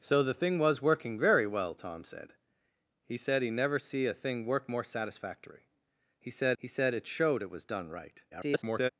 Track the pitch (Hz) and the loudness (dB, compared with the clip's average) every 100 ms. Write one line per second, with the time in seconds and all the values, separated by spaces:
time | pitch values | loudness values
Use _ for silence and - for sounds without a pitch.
0 | - 143 135 123 180 180 156 135 139 156 | 4 4 4 0 0 4 2 4 2 2
1 | 117 110 175 180 104 104 90 78 92 82 | 0 2 4 4 4 0 -2 -4 -8 -8
2 | 82 82 78 - _ _ _ _ _ _ | -12 -14 -16 -20 _ _ _ _ _ _
3 | _ 123 - 135 120 117 139 143 - 135 | _ -6 0 2 2 0 0 0 -2 -2
4 | 127 101 135 123 113 135 - 120 113 117 | 0 -2 -4 -4 0 -2 0 -4 -4 -4
5 | 107 - 98 87 - 78 _ _ _ _ | -6 -6 -10 -10 -16 -20 _ _ _ _
6 | _ _ 123 - 131 123 127 - 131 117 | _ _ -14 0 0 0 -2 0 0 0
7 | - - 160 127 98 85 - 104 82 85 | -6 0 2 2 -2 -10 -6 -6 -6 -10
8 | 76 - _ - 147 143 113 113 127 | -12 -20 _ -6 -2 0 0 0 0